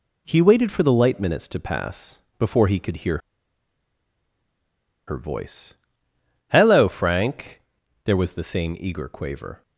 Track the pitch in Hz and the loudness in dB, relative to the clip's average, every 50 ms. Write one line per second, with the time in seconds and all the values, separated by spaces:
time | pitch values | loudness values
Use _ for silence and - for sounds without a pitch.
0 | _ _ _ _ _ - - 160 170 196 220 233 247 208 - - 165 143 123 117 | _ _ _ _ _ 0 0 4 6 6 4 4 2 -2 -2 0 2 4 4 4
1 | 120 127 123 - 101 87 80 - - - - 78 - - - 55 50 - - - | 4 2 0 -2 -4 -4 -4 -6 -8 -10 -10 -10 -8 -6 -8 -6 -6 -10 -12 -14
2 | - - - _ _ _ _ _ 113 - - 127 107 95 101 90 - - 85 80 | -20 -20 -20 _ _ _ _ _ -4 0 2 2 2 4 2 -2 -4 -8 -10 -6
3 | - - 80 73 _ _ _ _ _ _ _ _ _ _ _ _ _ _ _ _ | -4 -4 -4 -4 _ _ _ _ _ _ _ _ _ _ _ _ _ _ _ _
4 | _ _ _ _ _ _ _ _ _ _ _ _ _ _ _ _ _ _ _ _ | _ _ _ _ _ _ _ _ _ _ _ _ _ _ _ _ _ _ _ _
5 | _ - 80 64 64 78 67 53 50 - - - - - - _ _ _ _ _ | _ -10 -10 -10 -8 -8 -8 -8 -8 -10 -16 -18 -20 -20 -20 _ _ _ _ _
6 | _ _ _ _ _ _ _ _ _ _ - 151 208 226 208 160 113 92 - - | _ _ _ _ _ _ _ _ _ _ 4 4 6 6 6 6 4 2 0 -2
7 | 98 87 87 90 104 127 - - - - - _ _ _ _ _ _ _ _ _ | -2 0 0 0 0 -2 -4 -8 -18 -20 -20 _ _ _ _ _ _ _ _ _
8 | _ - 101 92 92 87 - - 82 - - 95 85 82 85 - - 95 82 78 | _ -2 0 0 0 -2 -4 -10 -10 -6 -6 -4 -4 -4 -6 -8 -8 -10 -8 -8
9 | 67 64 - - - 69 69 - - 50 - _ _ _ _ | -12 -12 -12 -10 -10 -10 -10 -10 -12 -16 -16 _ _ _ _